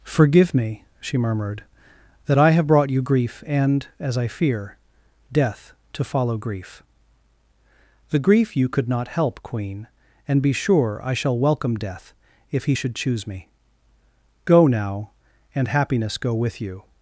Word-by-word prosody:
"Forgive 170 +3 +5
me," 110 -6 -2
she 140 - -4
murmured, 110 -3 -3 0.6
"that 140 - +2
I 155 +3 +8
have 160 -1 +3
brought 145 -2 +5
you 130 0 0
grief, 130 -3 -1
and, 140 -2 +1
as 130 -4 -4
I 120 -1 -1
fear, 110 - -3 0.5
death - - -1 0.2
to - - -3
follow 125 -4 -2
grief." 105 -5 -10 1.3
"The 150 - +1
grief 210 +5 +3
you 130 -1 +2
could 130 -2 -2
not 120 -1 -2
help, 160 -7 -2
Queen, 105 -1 -8 0.4
and 140 -1 +2
be 140 0 +2
sure 130 - +1
I 130 +1 -3
shall 125 0 -1
welcome 135 -3 +1
death 100 -4 -10 0.4
if 135 - -3
he 140 -3 +2
should 125 -2 -4
choose 115 -5 -3
me. 95 -4 -12 1.0
Go 170 -2 +8
now, 105 -3 -3 0.4
and 130 -3 -1
happiness 130 -6 -1
go 120 -3 -3
with 115 +1 -3
you. 95 -1 -9
125 Hz, 155 wpm, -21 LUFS, 110-140 Hz, 1.3 s, I